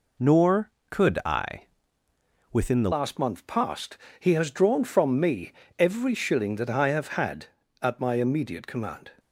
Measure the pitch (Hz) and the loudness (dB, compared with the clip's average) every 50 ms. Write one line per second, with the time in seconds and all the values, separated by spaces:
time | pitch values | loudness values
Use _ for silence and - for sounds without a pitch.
0 | _ _ _ _ 123 139 151 165 170 180 190 208 214 _ _ _ _ _ - - | _ _ _ _ 4 6 6 6 6 4 4 2 0 _ _ _ _ _ 0 2
1 | 196 123 82 - - 80 73 57 - - - - - _ _ _ _ _ _ _ | 2 2 2 0 -2 -2 -2 -2 -2 -6 -10 -14 -16 _ _ _ _ _ _ _
2 | _ _ _ _ _ _ _ _ _ _ - 117 - - 127 123 110 95 87 147 | _ _ _ _ _ _ _ _ _ _ -2 -2 0 2 2 2 2 2 0 0
3 | 139 - - - 139 123 101 - _ - - 233 240 - 73 - - - - _ | -2 -4 -4 -4 -4 -4 -4 -8 _ -4 -2 -2 -2 -2 -6 -10 -12 -16 -16 _
4 | - - - _ - 180 170 160 165 147 - - 185 202 254 294 254 - - 190 | -20 -20 -20 _ 0 2 2 2 0 -4 0 2 2 2 4 0 -2 2 2 2
5 | 160 135 127 135 170 175 131 92 85 - _ - - _ _ - 175 180 196 233 | 4 4 2 2 2 0 0 -2 -6 -14 _ -20 -20 _ _ 2 2 2 2 -2
6 | 247 269 233 - - - 165 127 104 101 107 101 123 123 113 135 143 139 147 156 | -2 -2 -2 -2 -2 0 0 0 0 -2 -2 -4 -4 -2 0 0 0 0 0 -2
7 | 143 - - - 147 92 71 78 - _ _ _ _ _ _ _ - 123 120 - | -6 -4 -4 -4 -4 -4 -6 -10 -16 _ _ _ _ _ _ _ -4 -4 -2 -2
8 | 131 123 120 120 123 123 139 156 135 98 87 82 - - - 123 110 90 73 - | -4 -2 0 0 0 0 0 -2 -4 -6 -8 -12 -12 -8 -8 -6 -6 -6 -10 -14
9 | - - - _ _ _ | -18 -20 -20 _ _ _